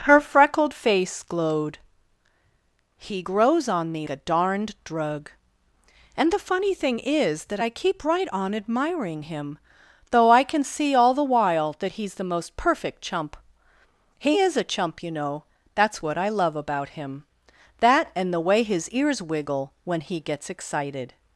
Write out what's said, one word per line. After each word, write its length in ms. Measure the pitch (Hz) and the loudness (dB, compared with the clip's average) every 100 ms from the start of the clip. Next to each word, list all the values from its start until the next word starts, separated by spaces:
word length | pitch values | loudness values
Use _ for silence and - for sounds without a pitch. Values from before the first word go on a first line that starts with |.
Her 140 | - 294 | 8 6
freckled 540 | 294 285 285 320 302 | 6 6 6 4 0
face 480 | - 240 196 185 - | 0 2 2 0 -6
glowed. 560 | - 170 160 156 151 151 _ _ _ _ _ _ _ _ _ _ _ _ | -6 -2 0 0 -2 -8 _ _ _ _ _ _ _ _ _ _ _ _
"He 240 | - 196 | -10 -8
grows 480 | 175 196 233 339 247 | -2 4 4 4 2
on 240 | 175 165 | -2 -2
me 160 | 160 151 | -4 -6
a 80 | 143 | -8
darned 580 | - 165 185 196 214 - | 0 2 2 0 -4 -10
drug. 460 | - 160 151 151 151 _ _ _ _ _ _ _ _ - | -10 -6 -4 -6 -10 _ _ _ _ _ _ _ _ 0
And 160 | 302 | 0
the 140 | 392 - | 0 -2
funny 260 | 370 403 | -2 0
thing 260 | 370 285 233 | 0 -2 -2
is 460 | - 302 202 156 - | 0 0 0 -2 -6
that 140 | 202 | -4
I 80 | 233 | -4
keep 340 | - 370 381 | 0 -2 -2
right 240 | 294 349 381 | -2 -2 -2
on 220 | 190 190 | -2 -2
admiring 680 | 214 202 233 302 349 196 156 | -4 -4 -2 -2 -4 -6 -8
him 360 | 151 156 143 151 _ _ _ _ _ | -8 -8 -8 -12 _ _ _ _ _
though 220 | 240 233 | 4 8
I 140 | 240 | 6
can 200 | 269 320 | 6 -2
see 300 | 269 - 294 | -2 -2 2
all 180 | 269 240 | 4 4
the 180 | 262 285 | 4 2
while 440 | 240 202 165 151 147 | 2 2 2 -2 -4
that 120 | 190 | -6
he's 220 | - 202 | -6 -8
the 160 | - 185 | -6 -4
most 260 | 175 - - | -4 -6 -4
perfect 460 | 349 311 147 - | -2 -2 -6 -8
chump. 340 | - 180 151 - _ _ _ _ _ _ _ _ | -8 -6 -6 -12 _ _ _ _ _ _ _ _
He 220 | 285 403 | 0 2
is 180 | 381 277 | 2 0
a 80 | |
chump, 380 | 185 - 175 - | -4 -4 -4 -4
you 80 | 170 | -8
know. 340 | 160 147 147 _ _ _ | -4 -4 -6 _ _ _
That's 260 | - 208 - | 0 0 0
what 160 | 156 156 | -4 -2
I 120 | 202 | -2
love 280 | 214 170 151 | 0 0 0
about 340 | 147 143 139 | -4 -6 -6
him. 340 | - 139 139 - _ _ _ _ _ | -10 -10 -12 -16 _ _ _ _ _
That 300 | 233 277 - | 4 4 0
and 180 | - 185 | -4 -2
the 140 | 170 165 | 0 2
way 160 | 214 | 2
his 260 | 214 180 - | 2 -2 -2
ears 300 | 240 294 269 | -2 -2 -2
wiggle 520 | 165 156 147 139 135 _ | -4 -6 -4 -4 -6 _
when 160 | - 170 | -6 -6
he 200 | 143 170 | -4 -8
gets 280 | 147 143 - | -6 -8 -8
excited. 640 | 180 - 156 143 135 123 _ _ | -12 -6 -6 -6 -8 -12 _ _